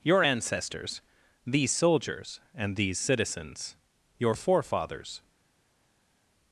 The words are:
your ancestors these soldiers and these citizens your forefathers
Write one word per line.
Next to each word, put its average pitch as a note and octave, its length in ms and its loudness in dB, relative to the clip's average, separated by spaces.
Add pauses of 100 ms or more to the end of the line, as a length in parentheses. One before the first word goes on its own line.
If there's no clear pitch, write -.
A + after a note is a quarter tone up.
your F3+ 200 6
ancestors - 800 -2 (440)
these C3 280 2
soldiers D3 680 0 (160)
and G2+ 220 -4
these F#2+ 240 0
citizens - 760 -2 (420)
your A2+ 200 2
forefathers - 880 -2 (1300)